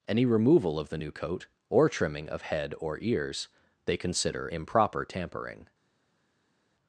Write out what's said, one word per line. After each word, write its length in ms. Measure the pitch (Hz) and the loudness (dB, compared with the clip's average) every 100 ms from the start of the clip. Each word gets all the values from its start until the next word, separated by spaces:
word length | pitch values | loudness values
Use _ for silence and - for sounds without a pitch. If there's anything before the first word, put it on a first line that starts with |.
| - | 0
Any 180 | 107 | 2
removal 540 | 127 113 113 170 90 78 | 4 6 6 6 4 -2
of 100 | 76 | -4
the 80 | |
new 160 | 80 78 | -6 -6
coat, 360 | - 73 92 - _ _ | -6 -6 -6 -8 _ _
or 200 | 110 156 | 4 4
trimming 400 | - 85 73 78 | 2 -2 -2 -8
of 140 | 82 | -10
head 300 | - 78 71 - | -4 -4 -4 -6
or 200 | 78 78 | -8 -4
ears, 480 | 107 98 71 - - _ _ _ | -2 -2 -2 -8 -12 _ _ _
they 120 | - 85 | -4 -2
consider 520 | 90 85 82 67 65 | -2 -2 -2 -2 -6
improper 560 | 82 80 113 104 69 | -8 2 4 4 0
tampering." 640 | - 95 85 - 60 52 - _ _ _ _ _ _ _ _ _ _ _ | -6 -6 -8 -8 -10 -14 -20 _ _ _ _ _ _ _ _ _ _ _